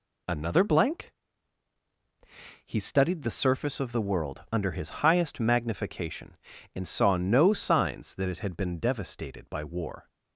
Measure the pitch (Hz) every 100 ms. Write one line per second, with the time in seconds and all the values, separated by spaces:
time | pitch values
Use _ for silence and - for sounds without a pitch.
0 | _ _ - 82 80 120 214 151 240 339
1 | - _ _ _ _ _ _ _ _ _
2 | _ _ _ - - - _ 123 - -
3 | 143 180 120 - 131 131 147 - 131 120
4 | 101 95 73 - - 113 95 78 78 -
5 | 151 175 165 - 113 120 117 - 101 -
6 | 82 - - - - - - - 92 -
7 | 110 90 90 120 180 208 - 160 82 55
8 | - - 95 90 101 82 90 87 113 123
9 | 92 - 73 60 - 78 76 85 76 65
10 | _ _ _